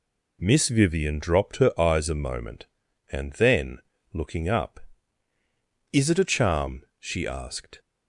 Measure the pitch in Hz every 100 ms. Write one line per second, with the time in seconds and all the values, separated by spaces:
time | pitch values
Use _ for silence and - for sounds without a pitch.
0 | _ _ _ _ 90 151 - 113 98 80
1 | 76 76 78 87 - - 127 - 85 80
2 | 80 76 67 62 57 57 - _ _ _
3 | _ 71 71 - 117 104 65 64 _ _
4 | _ 80 76 87 82 110 65 - - -
5 | _ _ _ _ _ _ _ _ _ 143
6 | 139 165 - - 107 78 67 67 _ _
7 | - 90 57 65 62 - _ - _ _